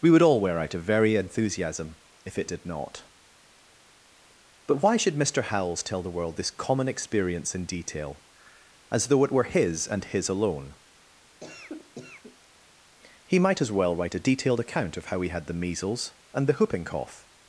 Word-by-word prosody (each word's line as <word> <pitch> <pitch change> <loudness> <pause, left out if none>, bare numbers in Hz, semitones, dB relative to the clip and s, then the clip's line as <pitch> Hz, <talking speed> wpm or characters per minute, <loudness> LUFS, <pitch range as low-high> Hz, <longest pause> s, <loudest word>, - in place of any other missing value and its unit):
We 165 - +7
would 165 0 +10
all 150 -9 +7
wear 90 -4 +1
out 80 +2 -4
of 90 - -5
very 110 +4 +4
enthusiasm 85 -5 -2 0.3
if - - -8
it - - -3
did - - -7
not. - - -9 1.6
But - - +1
why 210 +3 +6
should 195 -9 +2
Mister 140 -1 +2
Howells 95 -5 -2
tell 95 - -4
the 90 - -7
world 85 -3 -5
this - - -2
common 130 0 0
experience 90 - -2
in 90 -1 -5
detail 80 -5 -7 0.7
as 120 - +1
though 140 -1 +6
it 140 - -2
were 125 -2 +2
his 80 -1 +2
and 100 -2 -4
his 95 -1 -2
alone. 70 -9 -2 2.5
He 185 - +4
might 190 0 +4
as 140 -6 +1
well 95 -4 +2
write 85 +1 -3
a 95 +8 0
detailed 130 -2 +2
account 120 - -3
of - - -10
how 90 - -4
he 90 - -1
had 85 -4 -7
the 85 +1 -6
measles 90 +6 -3 0.2
and 140 +2 -1
the 150 - +6
whooping 155 - 0
cough. - - -8
95 Hz, 175 wpm, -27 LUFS, 85-130 Hz, 2.5 s, would